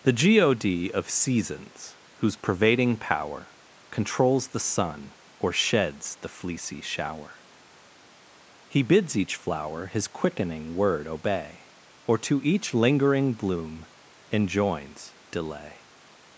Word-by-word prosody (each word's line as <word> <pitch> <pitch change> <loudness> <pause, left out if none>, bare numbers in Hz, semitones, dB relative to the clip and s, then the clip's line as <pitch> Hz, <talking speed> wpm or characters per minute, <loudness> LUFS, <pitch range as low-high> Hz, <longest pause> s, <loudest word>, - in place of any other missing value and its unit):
The 170 - +7
GOD 100 -8 +2
of - - -2
SEASONS; 120 -5 -2 0.2
whose 105 -3 0
pervading 110 +4 +3
power 110 - -4 0.4
Controls 130 0 +2
the - - -6
sun, 75 -9 -2 0.2
or - - -1
sheds - - +1
the - - -9
fleecy 85 -2 -8
shower: 75 0 -7 1.2
He 140 - +2
bids 160 - +4
each 95 -4 0
flower 80 0 -6
His 105 +3 -3
quickening 85 - -3
word 90 -5 0
obey; 80 -1 -5 0.3
Or 115 -1 +4
to 135 +5 0
each 155 +6 0
lingering 135 +2 +4
bloom 85 -6 -5 0.5
enjoins 100 -7 -1 0.2
delay. 80 -3 -9
105 Hz, 110 wpm, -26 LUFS, 80-125 Hz, 1.2 s, The